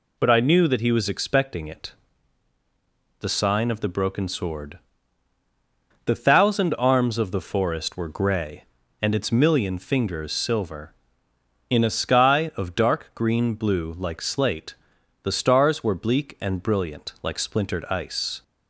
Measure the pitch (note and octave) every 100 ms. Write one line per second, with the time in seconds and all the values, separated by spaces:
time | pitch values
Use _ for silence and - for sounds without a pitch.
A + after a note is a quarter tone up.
0 | _ _ B2 A#2 B2+ F3 E3 B2 A#2+ A#2
1 | G2+ F#2+ - C3+ C3+ F2 D2+ D2+ - _
2 | _ _ _ _ _ _ _ _ _ _
3 | _ _ G2 - G2+ G#2 A#2+ A2 G2 F#2+
4 | F#2+ G2 F#2 - F2 D#2 D2 - _ _
5 | _ _ _ _ _ _ _ _ _ _
6 | - A2+ - D3+ G#3 G3+ F3+ - B2+ C3
7 | B2 A2+ G2+ F#2+ - G2+ F2+ E2 - -
8 | E2 - G2 F#2 D2+ D#2 _ _ _ _
9 | A2 G#2+ - A#2 D#3 D3+ G2 F#2 - C3+
10 | G#2+ E2 D#2 - - A2+ F2 D2+ D2 _
11 | _ _ _ _ _ _ _ A#2+ A2+ -
12 | - B2 C3 D3 D#3+ - F2+ F2+ A2+ D3+
13 | - - A2+ A#2 A#2+ G#2 G#2+ F#2 D#2+ E2+
14 | F2+ E2 - - C3 D#2+ - - _ _
15 | _ _ F#2+ - - B2+ D3 D3+ A2+ F2
16 | A2 C3 C#3+ - G2 F#2 A2 G#2 E2+ D2
17 | - - D#2+ D#2+ - G#2+ G2+ F2+ - F#2
18 | D2+ - - - _ _